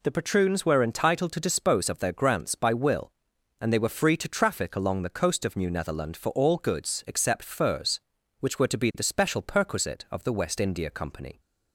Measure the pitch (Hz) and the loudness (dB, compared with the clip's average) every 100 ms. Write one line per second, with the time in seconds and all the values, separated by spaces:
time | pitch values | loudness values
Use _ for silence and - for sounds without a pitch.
0 | 147 165 - 202 190 190 165 139 117 - | 0 -2 2 2 4 2 4 4 4 2
1 | 160 175 175 - 180 - 190 113 - 87 | 0 2 -2 -4 -2 0 2 2 0 -2
2 | 92 87 135 101 - - 117 117 143 98 | -2 2 2 2 -2 0 2 2 2 0
3 | - _ _ _ _ _ 113 113 110 - | -4 _ _ _ _ _ 0 2 2 2
4 | 156 160 - - 220 - 90 101 95 95 | 2 2 -2 0 0 2 -4 0 0 0
5 | 90 - 180 - - 98 90 87 82 78 | -4 0 0 0 -4 -2 -2 -2 -2 -4
6 | 78 82 117 131 143 170 - 80 - - | -6 -6 -4 0 2 2 0 -2 -4 -8
7 | - - - 107 - - 143 76 - - | -6 -2 -2 -2 -6 -2 0 0 -4 -6
8 | _ _ _ _ 135 - 131 113 117 - | _ _ _ _ -4 0 0 2 0 0
9 | - - 196 107 - 202 190 98 - 64 | -2 0 0 -2 0 0 0 -2 -4 -6
10 | - - - 107 85 - 98 87 76 - | -10 -4 -2 0 -2 0 -2 0 -6 -6
11 | 76 - 65 - _ _ _ | -10 -8 -14 -16 _ _ _